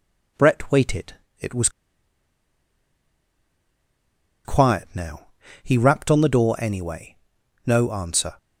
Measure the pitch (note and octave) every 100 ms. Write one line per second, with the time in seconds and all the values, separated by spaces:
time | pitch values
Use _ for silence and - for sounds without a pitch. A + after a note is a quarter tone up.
0 | _ _ _ - D3 - - C#3 B2+ E2+
1 | - - _ _ - B2 A#2 - _ _
2 | _ _ _ _ _ _ _ _ _ _
3 | _ _ _ _ _ _ _ _ _ _
4 | _ _ _ _ - - C3 G2 - F#2+
5 | E2 D2+ _ _ - - - B2 B2+ D3+
6 | - D3+ D3+ B2 A2+ - A2 G2 E2+ D#2+
7 | - _ _ _ _ _ - A#2 A#2+ G#2
8 | E2+ - D#2+ - _ _